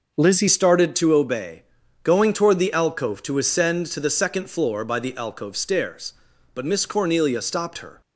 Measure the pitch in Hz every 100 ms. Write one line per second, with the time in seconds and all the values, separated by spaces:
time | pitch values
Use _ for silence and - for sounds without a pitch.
0 | _ - 165 190 202 - 185 175 170 -
1 | 165 151 131 117 90 82 _ _ _ _
2 | - 180 220 208 208 185 185 165 165 -
3 | 123 101 - 139 131 - 170 170 170 -
4 | 143 - 185 190 185 - 139 104 113 120
5 | 127 127 113 - 104 98 - 185 104 -
6 | - _ _ _ _ - 135 190 - 208
7 | 180 165 151 117 - 175 170 - 80 -
8 | _